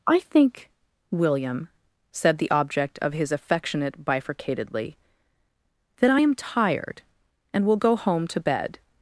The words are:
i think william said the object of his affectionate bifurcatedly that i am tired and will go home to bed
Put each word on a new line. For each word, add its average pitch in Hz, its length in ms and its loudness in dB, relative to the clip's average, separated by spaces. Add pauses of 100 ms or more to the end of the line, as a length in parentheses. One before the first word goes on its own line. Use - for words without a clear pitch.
i 330 120 4
think - 520 2 (380)
william 143 600 -2 (420)
said 160 280 2
the - 100 -2
object 143 540 0
of 147 100 -2
his 151 180 -2
affectionate 147 720 -4
bifurcatedly 131 920 -6 (1000)
that 247 140 4
i 269 120 4
am 302 160 4
tired - 640 -2 (500)
and 202 140 0
will 214 120 2
go 233 180 2
home 170 320 -2
to - 120 -4
bed 139 380 -4 (240)